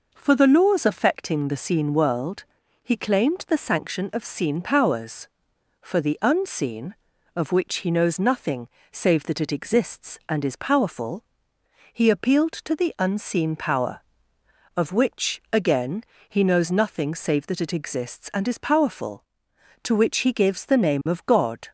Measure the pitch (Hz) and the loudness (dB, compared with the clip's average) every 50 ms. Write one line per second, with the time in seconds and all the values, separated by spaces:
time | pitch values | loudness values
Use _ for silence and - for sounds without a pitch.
0 | _ _ _ - - - 277 240 277 269 269 320 370 403 415 339 - 220 185 - | _ _ _ -6 2 2 4 6 6 6 8 6 6 4 2 2 0 0 0 2
1 | - 202 - - - - 170 147 143 139 143 135 - - 180 160 151 147 147 156 | 0 0 0 0 -6 -4 -2 -2 -2 -2 -4 -4 -2 -2 0 0 0 0 2 2
2 | 156 139 120 120 127 160 202 - - _ _ _ _ _ _ _ _ - 240 - | 2 2 0 -2 -4 -6 -8 -10 -16 _ _ _ _ _ _ _ _ -4 -4 -2
3 | - 214 208 190 226 285 349 - - - 330 285 - - 180 156 - - - - | 0 0 0 2 2 0 0 -2 -2 -2 -2 -2 0 -2 -2 -2 -2 -6 -6 -6
4 | 185 196 - 233 - - - - 185 151 143 170 180 - 269 285 269 180 123 113 | -6 -4 -6 -8 -8 -8 -4 -2 -2 0 -2 -2 -2 0 2 2 2 2 0 -2
5 | 113 113 - - - _ _ _ _ _ _ _ _ _ _ _ _ - - 175 | -4 -10 -12 -12 -14 _ _ _ _ _ _ _ _ _ _ _ _ -4 -2 0
6 | 143 151 151 - - 240 302 370 392 - - - 151 123 110 110 120 175 220 _ | 0 0 -2 0 0 0 2 0 -2 -4 -4 -4 -4 -4 -4 -8 -10 -12 -14 _
7 | _ _ _ _ _ _ _ 175 156 - 180 185 185 - - - - 175 165 170 | _ _ _ _ _ _ _ -6 -2 0 0 0 0 -2 -8 -4 -2 0 2 2
8 | 170 170 160 - 190 240 262 - - 170 139 123 117 - _ _ _ _ - - | 2 2 0 0 0 0 0 0 -2 -6 -4 -4 -8 -14 _ _ _ _ -10 0
9 | - 196 170 156 - - 156 - 160 - 147 143 - - 214 240 196 - - - | 2 2 2 2 0 -2 -4 -4 -2 -4 -4 -6 -2 0 0 0 0 0 -8 -8
10 | - - - - _ - 160 147 143 135 - _ - - 285 285 233 180 - - | -8 -10 -10 -10 _ -4 -4 -2 -2 -4 -6 _ -2 0 2 2 2 0 -4 -8
11 | 117 113 135 220 _ _ _ _ _ _ _ _ _ _ _ _ _ _ _ - | -8 -8 -8 -10 _ _ _ _ _ _ _ _ _ _ _ _ _ _ _ 2
12 | 226 226 208 - - 247 269 294 311 320 - - _ - 320 - 359 330 - - | 4 4 4 2 2 2 2 4 2 0 -4 -10 _ -4 -2 0 0 -2 0 -2
13 | 185 190 196 208 - - - 180 160 160 160 - - 165 143 131 123 - - - | -2 -2 -2 -2 -4 -2 -2 0 0 0 -2 -4 -2 -2 0 0 0 -2 -4 -10
14 | _ _ _ _ _ _ _ _ _ _ _ _ _ _ _ 180 165 - 180 208 | _ _ _ _ _ _ _ _ _ _ _ _ _ _ _ -4 -4 0 2 2
15 | 269 - _ - - - - - _ _ - 220 175 180 147 127 123 127 160 220 | 2 0 _ -4 -6 -6 -6 -8 _ _ -2 0 2 2 2 2 0 -2 -6 -6
16 | - _ _ _ _ _ - 202 196 185 180 175 170 165 180 202 220 196 - - | -8 _ _ _ _ _ 0 2 2 4 4 2 2 2 2 0 0 0 -2 -4
17 | 147 143 160 - - - 151 147 - - 185 - 170 - - 160 - - - 131 | -4 -4 -4 -4 -2 0 0 0 0 -4 -4 -4 -4 -4 -4 -6 -6 -6 -6 -6
18 | 123 - - - - - - 202 196 240 233 - - - 294 320 302 220 - - | -6 -6 -10 -12 -12 -6 -6 -4 -2 -2 -4 -6 0 2 2 2 2 0 -2 -6
19 | - 107 101 - _ _ _ _ _ _ _ _ _ _ _ _ _ - 233 208 | -8 -8 -8 -12 _ _ _ _ _ _ _ _ _ _ _ _ _ 0 2 2
20 | 226 - - - - 262 233 - 196 190 190 - - - 269 254 196 156 143 139 | 2 2 0 -2 -2 -2 2 2 0 0 0 -2 0 2 2 4 4 2 2 0
21 | - 160 175 170 _ - 247 196 135 113 117 - - - | 0 -2 -4 -2 _ 4 4 4 4 0 -4 -8 -14 -20